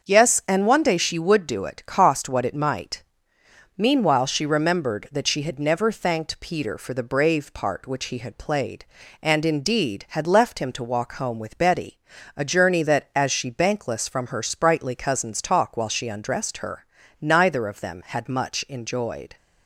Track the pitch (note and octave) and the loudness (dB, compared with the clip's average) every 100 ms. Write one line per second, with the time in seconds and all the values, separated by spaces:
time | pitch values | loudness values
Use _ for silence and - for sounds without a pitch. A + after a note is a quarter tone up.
0 | - G3+ B3 - - F#3+ G3+ C#4+ D4 F3 | 6 6 8 4 0 2 4 4 4 2
1 | - E3 E3 G#3+ D3+ G#2 E2 - - - | 0 -2 2 2 2 -4 -4 -10 -6 4
2 | F3 C3+ - B2+ A#2+ D3 D3 C#3+ - - | 4 4 -2 0 0 -2 -2 -2 -6 -14
3 | _ _ _ _ _ - _ - A3+ C#4+ | _ _ _ _ _ -20 _ -2 2 4
4 | F#3 C3 C3+ - D3+ D3+ D#3+ F3+ C3+ G#2 | 4 4 2 -2 0 2 2 0 -2 -4
5 | - C#3+ - D3+ D3 C3+ D3 D#3+ A3 - | -4 -4 -2 -2 -6 -4 -2 0 0 0
6 | F3+ D#3+ D#3 - - E3 B2 - - B2+ | -2 -2 -4 -12 -8 -4 -4 -6 -6 -6
7 | A#2+ C3+ D#3 D#3 - - G#2 F2 - C3 | -2 2 4 2 -4 -6 -4 -4 -8 -8
8 | - B2 A#2 - - D3 G#2+ F#2+ - - | -6 -8 -10 -12 -4 -2 -2 -8 -18 -20
9 | - - D#3 D#3 D#3+ D3+ C3+ A#3 C#3+ G2 | -20 -6 0 2 2 -2 -2 -2 -2 -6
10 | - D#3 D#3+ G3+ A#3+ - C3+ B2+ A#2+ B2 | -6 -6 4 4 4 -2 -6 -6 -4 -4
11 | A#2+ - C3 A2+ G#2+ - F3 F3 - _ | -4 -6 -6 -6 -10 0 2 2 -4 _
12 | _ - - - C#3+ F3+ F#3 F3 D3+ D3 | _ -20 -18 -8 0 4 4 4 4 2
13 | - C#3 C#3 - C3 A#2 F3+ G#3 - A2 | 2 0 0 0 -4 0 0 2 -4 -6
14 | - C3 B2+ A#2 - - E3 C#3 B2+ B2 | -4 -6 -4 -6 -6 2 2 2 -2 -4
15 | - C3 A#2 G#2 - F3+ A2+ - A2 - | -2 -2 -4 -8 0 0 0 -4 -4 -4
16 | A#2 G#2 G#2 C3 - - F#2+ F2+ _ _ | -6 -8 -4 -4 -4 -8 -10 -10 _ _
17 | - _ D3+ E3 F#3 C#3+ G#2 G2+ G2 F2 | -20 _ 2 4 4 2 -4 -6 -10 -10
18 | - B2 A2+ C3 G#2+ - - C3+ A2 B2 | -8 -8 -4 -4 -4 -6 -8 -10 -6 -6
19 | A#2 D2 C2 - _ _ | -4 -8 -12 -20 _ _